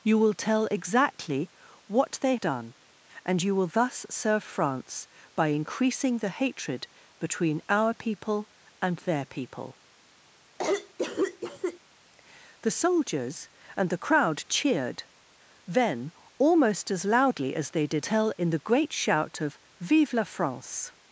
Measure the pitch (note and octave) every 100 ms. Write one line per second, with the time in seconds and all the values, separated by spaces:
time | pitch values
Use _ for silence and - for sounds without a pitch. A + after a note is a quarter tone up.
0 | G#3+ A3 A3 G3+ - A3 A3 G3+ E3 A#3
1 | C#4 - - C#3 F3+ _ - - - G#3+
2 | - - C4 B3 F3 B2+ A2+ - _ _
3 | _ - - F#3 F#3+ F#3+ F3+ A3 B3+ -
4 | - - A3 G#3+ - - D3+ C3 - -
5 | - - - - D#3 D3 D3+ - B3+ -
6 | C4+ A#3 G3 - C4+ - - B2 - -
7 | - _ E3 - E3 D3+ - G3+ A3+ A3+
8 | A3+ G3+ - G#3 G#3 _ - _ F#3 E3+
9 | - D3+ C3 - B2 - A#2+ - _ _
10 | _ _ _ _ _ _ - G4+ - -
11 | B3 - F4 - - C#5+ F4 - _ _
12 | _ - - - - - A3+ - E4+ F4
13 | - D3+ B2 E3 - - - - F#3 F3
14 | - D#4 F#3+ D3+ - - C#4+ F3+ B2 -
15 | - _ _ _ - - - G3+ A#3 B2
16 | C#3 - - _ C#4+ F4 A#3 G3+ - F#3
17 | G3 A#3 C4+ - C3+ D3 C#3+ E3 D3+ D#3
18 | - A3 A3 - F3 D#3+ - B3 D#4 -
19 | - D#3 - - D3 - _ _ F3 D#4
20 | C#4+ A#3 G3+ - D#3 B2+ - - - -
21 | _